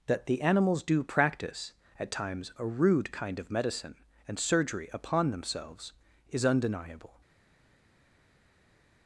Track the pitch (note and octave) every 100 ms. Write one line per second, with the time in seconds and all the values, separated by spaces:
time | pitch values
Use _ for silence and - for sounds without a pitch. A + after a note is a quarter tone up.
0 | - A#2+ - B2+ D3+ G3 F#3+ E3+ - D#3
1 | C3+ - D3 - E2+ - - _ _ -
2 | G2 - G2 F#2 F2+ - A#2 A#2 F#3 E3
3 | A2 - G2+ F#2 - G#2+ B2+ - D#2+ -
4 | _ _ - G#2 - E3+ D3 G2 D#2+ -
5 | - E3 E3 F#2 E2 F2 D#2+ E2+ - _
6 | _ _ _ C3 B2+ B2+ A#2 G2 E2+ E2
7 | - - _ _ _ _ _ _ _ _
8 | _ _ _ _ _ _ _ _ _ _